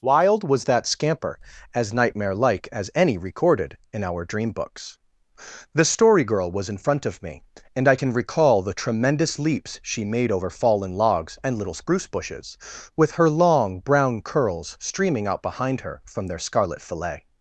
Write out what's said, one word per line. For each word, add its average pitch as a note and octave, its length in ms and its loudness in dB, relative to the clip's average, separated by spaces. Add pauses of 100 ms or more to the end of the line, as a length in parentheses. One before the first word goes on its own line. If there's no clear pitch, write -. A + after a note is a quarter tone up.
Wild F3+ 400 4
was C#3 200 2
that A#2+ 240 2
scamper, - 520 -2 (360)
as A2 180 -2
nightmare G#2 400 0
like G#2+ 380 0
as G#2 240 -8
any D3 240 2
recorded F#2 580 0 (160)
in G#2+ 100 -4
our F2 220 -4
dream A2 260 -4
books. - 460 -10 (800)
The D#3 100 4
Story G#3+ 380 4
Girl G2 280 0
was G2 180 -4
in G2+ 100 -6
front C#3+ 280 -2
of G2+ 160 -6
me, D#2 220 -14 (320)
and C3 100 0
I C3+ 120 6
can C3 180 0
recall A#2+ 480 2
the F#2+ 140 -4
tremendous C#3 640 -2
leaps D3 420 -4
she - 240 -6
made A#2 260 -2
over F#2 200 -2
fallen G2+ 420 0
logs F#2+ 500 0
and C3 140 -2
little F#2+ 160 -6
spruce - 340 -2
bushes, - 520 -10 (360)
with D#3 180 4
her E3 180 4
long D3+ 480 4
brown C3+ 420 2
curls F#2+ 580 -4
streaming D3 480 -2
out F#2+ 140 -2
behind B2+ 400 -4
her C#2+ 240 -10
from G2 220 -8
their E2+ 100 -6
scarlet F2 460 -2
fillet. E2 420 -8 (160)